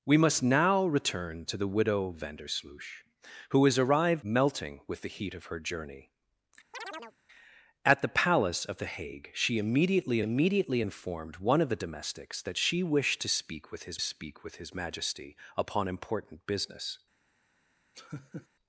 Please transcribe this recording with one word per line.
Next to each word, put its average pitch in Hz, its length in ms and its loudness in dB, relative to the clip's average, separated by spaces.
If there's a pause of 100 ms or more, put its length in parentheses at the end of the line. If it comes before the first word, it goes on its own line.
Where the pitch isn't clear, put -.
We 143 140 6
must 156 240 6
now 175 460 4
return 87 580 -2
to - 120 -6
the 101 100 0
widow 101 440 2
Vandersloosh, 73 920 -10 (460)
who 139 160 6
has 127 120 6
arrived 143 480 4
melting 107 640 2
with 87 140 -6
the 101 60 -8
heat - 280 -6
of 87 100 -14
her 85 140 -6
journey, 76 500 -8 (1700)
at 139 200 4
the 127 120 -4
Palace 127 520 2
of 101 100 -8
the - 100 -6
Hague. 71 460 -12
She - 240 0
immediately 123 640 2
immediately 135 600 2
informed 82 560 -6
one 117 240 4
of 147 80 2
the 110 80 0
domestics 78 640 -8
that 92 160 -6
she 175 260 0
wished 147 380 0
to 113 80 -4
speak - 420 -4
with 85 120 -10
his - 180 -10
speak - 440 -8
with 82 120 -12
his - 180 -12
Majesty 80 640 -8 (220)
upon 95 280 0
important 92 600 -6
business. - 540 -6 (1700)